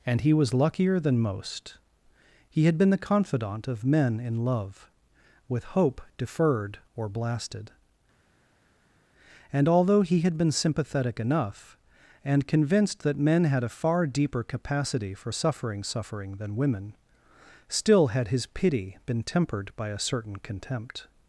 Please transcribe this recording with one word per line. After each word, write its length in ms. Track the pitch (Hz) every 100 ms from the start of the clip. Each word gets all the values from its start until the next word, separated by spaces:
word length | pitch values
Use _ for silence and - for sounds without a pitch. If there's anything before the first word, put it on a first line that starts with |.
And 160 | - 120
he 120 | 131
was 200 | 156 135
luckier 460 | 127 156 - 185 185
than 200 | 147 123
most. 560 | 110 98 - - - - _ _ _ _ _ _ _
He 160 | 160
had 120 | 156 160
been 120 | 196
the 80 | 196
confidant 680 | - 208 190 131 107 110 131
of 180 | 117
men 340 | 123 156 131 113
in 240 | 120 113
love, 460 | 120 123 98 - - _ _ _ _ _ _
with 160 | 123
hope 380 | - 190 160 - - -
deferred 640 | 123 - 160 120 101 101 _
or 120 | - 107
blasted, 640 | 107 117 117 - 101 107 _ _ _ _ _ _ _ _ _ _ _ _ _ _ _ - - -
and 160 | 139 147
although 320 | 175 180 208
he 200 | 190 180
had 140 | 175 160
been 160 | 170
sympathetic 680 | - 165 151 143 143 123 113
enough, 580 | 113 160 104 - - - _ _ - -
and 220 | 143 139 135
convinced 560 | 156 147 202 202 -
that 140 | 151 143
men 280 | 147 170
had 180 | 165 135
a 60 | 117
far 380 | - 160 170 160
deeper 360 | 139 143 120
capacity 680 | - 120 - 143 139 131 101
for 200 | 95 117
suffering 520 | - 165 - 120 101
suffering 540 | 98 120 104 107 95 98
than 200 | 104 104
women, 380 | 143 101 101 - _ _ _ - - - _
still 400 | - - 202 139
had 200 | 131 95
his 180 | 127 -
pity 520 | - 185 131 95 - -
been 160 | 117
tempered 500 | - 175 165 104 98 -
by 120 | 107
a 100 | 101
certain 380 | - 127 107 98
contempt. 720 | - 101 - 127 123 - - _